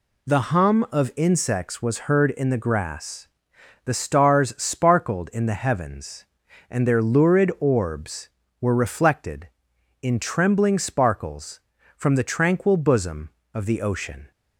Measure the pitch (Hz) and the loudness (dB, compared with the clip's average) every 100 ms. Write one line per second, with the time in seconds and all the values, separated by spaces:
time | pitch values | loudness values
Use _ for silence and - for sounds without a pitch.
0 | _ _ - 139 117 170 196 220 233 151 | _ _ -2 -2 2 2 4 2 0 -2
1 | 127 - 170 180 - 98 85 - 120 113 | -2 0 0 2 0 -4 -4 -6 -4 -4
2 | - 147 143 - 131 123 120 107 85 76 | 0 2 2 0 -2 -2 0 -2 -2 -8
3 | - - - _ _ _ - _ - 123 | -14 -16 -20 _ _ _ -20 _ -6 -6
4 | - 147 139 143 127 - - - 170 175 | 0 4 4 4 2 -4 -8 0 4 4
5 | - 92 85 113 113 101 131 104 76 69 | 0 -6 -6 -4 -4 -2 -2 -4 -6 -12
6 | - - _ _ _ - _ 123 123 117 | -16 -18 _ _ _ -20 _ -2 2 2
7 | 113 127 165 185 190 - 143 127 87 76 | 4 4 6 4 2 0 0 2 0 -6
8 | 78 - - _ _ _ 123 123 120 - | -12 -16 -18 _ _ _ 0 0 0 2
9 | 160 143 - 73 85 _ _ _ _ _ | 2 2 -8 -12 -16 _ _ _ _ _
10 | 127 120 - - 185 202 202 196 - - | -4 -2 -2 0 2 2 2 0 -2 0
11 | 123 101 80 73 - - _ _ _ _ | 0 0 -8 -12 -16 -20 _ _ _ _
12 | 147 135 120 - 165 185 202 190 147 120 | 0 0 0 -2 0 0 0 2 4 2
13 | 90 76 78 _ _ 117 98 113 104 90 | 0 -10 -14 _ _ -8 -4 -2 -2 -4
14 | - 69 73 _ _ | -8 -14 -20 _ _